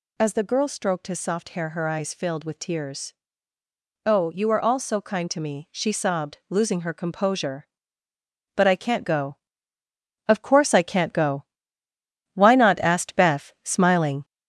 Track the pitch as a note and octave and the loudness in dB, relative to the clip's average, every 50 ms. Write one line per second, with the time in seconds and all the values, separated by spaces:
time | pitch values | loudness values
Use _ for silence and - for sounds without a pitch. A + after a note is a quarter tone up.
0 | _ _ _ _ A3 G#3+ - A3+ G#3 - B3 C4 C#4+ C#4 - - - G3+ F#3 F3 | _ _ _ _ -2 -2 0 -4 -2 0 0 0 0 -2 -6 -6 -4 -4 -4 -4
1 | - - F3 - - - E3+ E3+ _ - - F#3 E3 D#3 D#3 E3+ D#3+ D#3 D#3 D#3 | -6 -10 -10 -8 -6 -6 -6 -6 _ -10 -8 -8 -8 -6 -6 -4 -4 -4 -4 -4
2 | D3 - - _ F#3+ F3 E3 D#3 D#3+ D#3+ D3+ _ - - E3+ D#3+ D3 C#3 C#3 - | -6 -8 -8 _ -6 -6 -6 -6 -8 -10 -12 _ -8 -6 -6 -6 -6 -8 -10 -12
3 | - - _ _ _ _ _ _ _ _ _ _ _ _ _ _ _ _ _ _ | -14 -14 _ _ _ _ _ _ _ _ _ _ _ _ _ _ _ _ _ _
4 | _ G#3+ G#3+ G3 E3+ E3 D#3+ F3+ G#3+ A3 A3 - - A3 B3+ C4+ - - A3+ G#3 | _ 2 2 2 2 -2 -4 -2 0 0 0 0 0 0 -2 -2 -2 -4 -4 -4
5 | _ - G#3 F3+ F3 F3 - E3+ D#3 D3+ C#3+ C#3+ D#3+ _ - - - G#3+ G#3 - | _ -4 -4 -4 -4 -4 -6 -6 -6 -6 -6 -8 -12 _ -12 -4 -4 -4 -4 -2
6 | - F#3+ F3+ E3 D3+ D3 - _ _ _ F3 G3 A3+ G#3 G3 F3 E3+ F3 D#3 - | -2 -2 -2 -2 -4 -6 -10 _ _ _ -2 0 0 0 -2 -4 -4 -6 -6 -4
7 | F3 F3 D#3+ - G3+ G3 G3 - - C#3 C3+ C#3+ _ _ _ _ _ _ _ _ | -6 -6 -4 -2 -2 -2 -2 -2 -6 -6 -8 -10 _ _ _ _ _ _ _ _
8 | _ _ _ _ _ _ _ _ _ _ _ - G3 F#3+ F#3 F#3 - - - - | _ _ _ _ _ _ _ _ _ _ _ 2 2 2 2 0 -2 -4 -4 -4
9 | - - D#3+ D3 C#3 C#3 D3 _ _ _ _ _ _ _ _ _ _ _ _ _ | -2 -2 -2 -2 -2 -6 -10 _ _ _ _ _ _ _ _ _ _ _ _ _
10 | _ _ _ _ _ - A3 - - - C4 C#4+ D4 - - F#3+ F3 - - F#3 | _ _ _ _ _ 0 0 0 2 4 4 4 4 6 4 2 2 2 -2 -2
11 | E3+ - - E3+ D#3 C#3+ C#3 C#3+ - _ _ _ _ _ _ _ _ _ _ _ | -2 0 0 -2 0 0 -2 -6 -10 _ _ _ _ _ _ _ _ _ _ _
12 | _ _ _ _ _ _ _ F#3 G3 A3 B3+ C4 A#3+ G#3 F3 - - E3+ F3 F3+ | _ _ _ _ _ _ _ 6 6 8 8 8 6 6 4 4 2 0 0 0
13 | - - _ - F#3 E3 C#3+ C#3+ - - _ _ _ - - - F#3 F3 F#3 F3 | -4 -4 _ 4 4 4 4 0 -4 -12 _ _ _ -4 0 2 4 4 4 4
14 | D#3+ D3 C#3 C#3 C#3+ _ _ _ _ | 2 0 -2 -6 -10 _ _ _ _